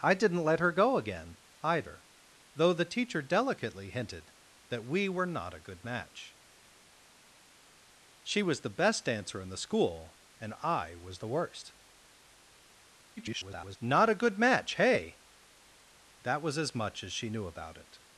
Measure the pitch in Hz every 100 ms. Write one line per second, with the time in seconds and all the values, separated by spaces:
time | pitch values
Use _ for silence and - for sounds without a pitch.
0 | 147 190 214 175 156 160 175 170 233 240
1 | 104 87 80 85 - - 156 165 98 -
2 | - - - - - 139 170 170 170 240
3 | 240 165 135 190 262 - 120 92 98 123
4 | 113 87 - - - - - 120 117 175
5 | 196 185 180 151 87 80 90 90 113 120
6 | - - - - - - - - - -
7 | - - - - - - - - - -
8 | - - - 208 190 143 120 101 190 220
9 | - 110 90 101 92 92 - 220 131 82
10 | 80 - - - 110 - 156 160 80 85
11 | 90 92 110 143 165 - - - - -
12 | - - - - - - - - - -
13 | - - - 113 98 90 98 98 117 147
14 | 220 208 240 196 240 233 - - 226 175
15 | 82 - - - - - - - - -
16 | - - 123 143 160 143 147 120 104 -
17 | 95 - 117 110 92 85 80 78 - -
18 | -